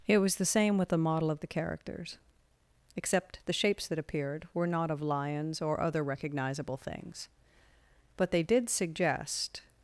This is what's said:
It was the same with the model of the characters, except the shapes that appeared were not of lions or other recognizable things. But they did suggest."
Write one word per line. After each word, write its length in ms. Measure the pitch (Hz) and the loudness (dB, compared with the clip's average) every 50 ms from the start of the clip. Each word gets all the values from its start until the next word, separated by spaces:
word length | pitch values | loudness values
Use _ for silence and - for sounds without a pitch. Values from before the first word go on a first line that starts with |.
| - | 4
It 100 | - 214 | 4 4
was 180 | 208 196 190 - | 6 6 4 2
the 100 | - 190 | 2 0
same 320 | - - 220 214 208 202 | 2 4 4 4 4 4
with 120 | 190 185 - | 2 2 2
the 80 | 180 | 2
model 340 | 165 160 160 160 160 160 156 | 2 2 2 2 2 2 0
of 80 | 156 151 | 0 -2
the 80 | - | -6
characters, 680 | - - 165 160 170 165 156 _ - - - 170 - - - _ _ _ _ _ _ _ _ _ _ _ _ _ _ - | -6 -4 -4 -2 -2 -6 -6 _ -10 -10 -10 -10 -12 -14 -18 _ _ _ _ _ _ _ _ _ _ _ _ _ _ -10
except 440 | - - - - 180 - - - - _ | -6 0 2 2 2 2 -2 -20 -8 _
the 80 | - 165 | -2 0
shapes 340 | - - 208 196 - - | 2 2 2 2 0 -2
that 120 | - 165 156 | -4 -4 -4
appeared 480 | 151 - - 151 139 139 143 156 - - _ | -4 -2 -4 -2 -2 -2 -4 -8 -10 -6 _
were 140 | 170 170 | 0 0
not 240 | 175 170 165 165 160 | 2 2 0 0 0
of 100 | 156 143 | -2 -2
lions 600 | 151 151 147 143 143 147 147 147 151 160 156 - | 0 0 0 0 0 -2 -2 -2 -2 -4 -4 -2
or 180 | 165 156 156 - | 0 0 0 2
other 240 | 156 165 156 160 147 | 0 0 2 0 0
recognizable 720 | 139 135 - - 147 147 139 131 131 139 147 143 - 127 | 0 -2 -4 -4 -4 -2 -2 -2 -2 -2 -4 -4 -6 -6
things. 520 | - - - - - - - - - - - _ _ _ _ _ _ _ - _ _ _ _ _ _ _ _ _ | -6 -6 -10 -10 -8 -12 -12 -14 -14 -16 -16 _ _ _ _ _ _ _ -20 _ _ _ _ _ _ _ _ _
But 160 | - 185 - | -2 0 2
they 100 | - 170 | 2 0
did 280 | 165 - 226 254 240 226 | 4 4 4 4 4 2
suggest." 920 | - - 190 170 160 - 180 156 127 - - - - - - - - - - - _ _ | -2 -2 -2 -2 0 0 2 2 2 0 -4 -6 -4 -4 -4 -6 -8 -16 -18 -20 _ _